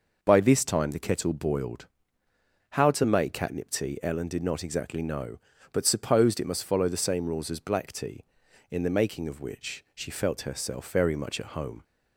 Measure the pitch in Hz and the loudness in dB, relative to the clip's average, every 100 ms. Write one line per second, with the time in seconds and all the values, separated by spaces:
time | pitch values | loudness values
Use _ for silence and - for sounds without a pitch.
0 | _ _ - 98 104 131 - 87 73 73 | _ _ 6 6 8 4 4 0 0 -2
1 | - 92 85 76 80 71 64 58 - _ | -2 0 0 0 0 0 -2 -8 -16 _
2 | _ _ _ _ _ _ _ - 147 143 | _ _ _ _ _ _ _ 4 4 4
3 | 117 104 71 - - - - - 67 69 | 4 4 2 -2 -4 -4 -6 -4 -4 -4
4 | 85 82 85 87 87 76 85 80 - 82 | -2 -2 -2 -2 -2 -2 -2 -4 -4 -4
5 | 80 73 60 55 _ _ - 104 - - | -4 -4 -6 -12 _ _ -6 -2 0 0
6 | - 117 117 - 85 87 - 95 90 87 | 4 6 6 4 -4 -4 0 2 2 0
7 | - 90 85 80 76 82 - 101 - - | -2 0 -2 -4 -4 -8 -2 -4 -4 -10
8 | 57 - _ _ _ _ _ 90 87 95 | -10 -10 _ _ _ _ _ -2 0 2
9 | 110 - 80 71 67 - - - _ - | 0 -2 -8 -6 -10 -10 -12 -14 _ -14
10 | - - 95 78 69 67 - 64 - 92 | -10 -2 -2 -2 -6 -6 -8 -8 -2 2
11 | 87 76 71 - - 82 67 57 _ _ | 2 0 -4 -8 -8 -8 -8 -10 _ _
12 | _ | _